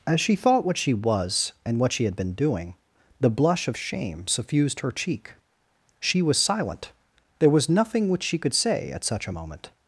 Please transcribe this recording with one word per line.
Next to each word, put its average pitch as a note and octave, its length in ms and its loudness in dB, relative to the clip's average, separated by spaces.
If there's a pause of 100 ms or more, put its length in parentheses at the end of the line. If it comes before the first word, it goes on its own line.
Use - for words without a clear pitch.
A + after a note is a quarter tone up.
As D#3+ 120 2
she - 160 2
thought B3+ 300 2
what F3+ 120 0
she - 160 0
was G2+ 600 0 (120)
and A#2 140 0
what B2+ 120 2
she - 140 -2
had F#2+ 100 -2
been F#2 180 -4
doing, F#2 420 -4 (440)
the B2+ 100 4
blush D3+ 380 2
of B2 100 -4
shame F2 500 -8
suffused D3 520 0
her C3 120 -4
cheek. - 420 -6 (680)
She - 220 0
was D3+ 160 2
silent; E3+ 540 -2 (480)
there D#3 100 8
was D3 200 4
nothing G#3+ 400 2
which F3+ 140 0
she - 140 -2
could D3+ 160 -2
say D#3 380 -2
at - 120 -8
such - 240 -4
a G2 40 -6
moment. E2 420 -10 (160)